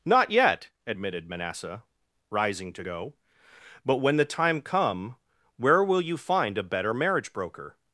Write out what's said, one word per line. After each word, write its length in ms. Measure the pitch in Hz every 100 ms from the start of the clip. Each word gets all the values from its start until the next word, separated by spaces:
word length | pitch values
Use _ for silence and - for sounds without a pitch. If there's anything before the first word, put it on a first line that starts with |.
Not 260 | 160 254 220
yet," 380 | 226 254 85 - _ -
admitted 420 | 98 98 87 82
Manasseh, 540 | 87 87 - 85 98 _ _ _ _ _
rising 440 | 104 107 92 92
to 100 | 85
go;" 320 | 90 85 113 _ _ _ _ - - -
but 140 | 127 135
when 180 | 135 151
the 100 | 147
time 360 | - 165 160
come, 540 | - 185 143 92 104 127 _ _ _ -
where 260 | 127 175
will 180 | 196 185
you 140 | 165 170
find 420 | - 185 117 101
a 60 |
better 300 | 90 95 104
marriage 400 | 117 175 175 -
broker? 420 | 104 87 - 71 _ _